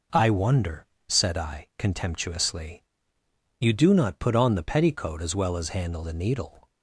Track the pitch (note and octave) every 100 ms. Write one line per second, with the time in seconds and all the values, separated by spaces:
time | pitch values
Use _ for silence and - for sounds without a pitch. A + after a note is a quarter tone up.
0 | _ D#3+ A2+ G2 G2+ C#3 F2+ D#2 _ _
1 | - - F#2+ E2+ D#2+ D#2 - - G#2 F2+
2 | F#2 D#2+ - E2 - F2 D#2+ E2+ _ _
3 | _ _ _ _ _ _ A#2 G#2+ E3 G3
4 | A2 - B2 A2+ B2+ G2 - D3+ E3 -
5 | E2 D#2+ E2+ G2 F#2 F2 E2 G2 F2 E2
6 | E2 E2 G2 C3+ D2+ - _ _